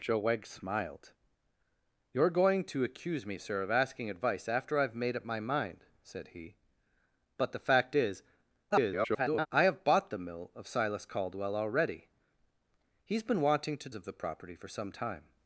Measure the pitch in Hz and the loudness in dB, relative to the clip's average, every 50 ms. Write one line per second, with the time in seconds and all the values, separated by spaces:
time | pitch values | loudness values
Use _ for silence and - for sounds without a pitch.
0 | - - 113 107 101 113 117 110 - - - - - 92 101 107 95 78 71 - | 0 2 0 2 4 2 0 0 -2 -14 -14 -10 -6 -2 -2 -2 -2 -4 -8 -12
1 | - - _ _ _ _ _ _ _ _ _ _ _ _ _ _ _ _ _ _ | -18 -20 _ _ _ _ _ _ _ _ _ _ _ _ _ _ _ _ _ _
2 | _ _ _ 120 151 180 165 180 185 190 190 190 185 - - 139 127 113 - - | _ _ _ 2 2 4 4 6 6 6 4 4 0 -2 0 0 0 0 -2 -6
3 | - 175 170 135 101 104 98 87 - - 104 98 98 92 113 123 131 127 - - | -6 -4 -4 -4 -4 -4 -8 -8 -6 -4 -2 -2 0 2 2 2 2 2 -2 -8
4 | 120 107 95 87 - 120 104 92 - - 113 127 - - 156 143 139 123 110 117 | -6 -6 -4 -2 0 0 0 -2 -2 -2 -2 -2 -2 0 0 0 0 0 -2 -2
5 | 120 123 120 120 - 117 113 110 107 117 139 151 117 92 80 - - _ _ _ | -2 -2 -2 -2 -4 -4 -4 -4 -2 -2 -2 -2 -2 -4 -8 -14 -20 _ _ _
6 | _ - - 92 80 - - 85 82 82 - _ _ _ _ _ _ _ _ _ | _ -12 -10 -10 -10 -10 -12 -12 -14 -14 -16 _ _ _ _ _ _ _ _ _
7 | _ _ _ _ _ _ _ - 131 - - 120 - - 135 127 123 - - 147 | _ _ _ _ _ _ _ -2 -2 -2 -2 -6 2 6 6 6 6 4 2 2
8 | 127 101 95 - _ _ _ _ _ _ _ _ _ _ 202 143 123 98 90 - | 2 2 -2 -6 _ _ _ _ _ _ _ _ _ _ 4 4 4 4 2 0
9 | 214 - 110 - 135 139 156 147 156 - - 139 175 190 151 - _ 143 160 190 | 0 0 2 0 2 0 2 0 -2 2 4 4 4 4 2 2 _ 4 4 4
10 | - - 107 98 90 87 85 85 87 - _ 120 - - - 127 110 107 104 101 | 4 0 -8 -6 -6 -8 -8 -10 -10 -12 _ -16 -14 -4 0 0 0 0 0 -4
11 | - - - 107 95 92 90 98 98 101 101 104 107 107 110 147 165 131 87 76 | -6 -6 -4 -2 -2 -2 -4 -4 -4 -2 0 -2 -2 0 0 0 0 0 -2 -10
12 | - _ _ _ _ _ _ _ _ _ _ _ _ _ _ _ _ _ _ _ | -14 _ _ _ _ _ _ _ _ _ _ _ _ _ _ _ _ _ _ _
13 | _ _ 202 226 214 - 240 180 143 147 151 143 - 156 151 131 - 135 127 104 | _ _ -4 -4 0 0 0 4 4 4 4 4 2 -4 -6 -6 -8 -12 -12 -10
14 | 90 98 95 - - 82 80 _ - 85 87 - - 95 - - 107 98 92 - | -10 -10 -10 -6 -6 -6 -6 _ -12 -14 -14 -14 -14 -10 -8 -6 -8 -8 -6 -6
15 | 123 117 95 76 71 _ _ _ _ | -6 -6 -6 -8 -14 _ _ _ _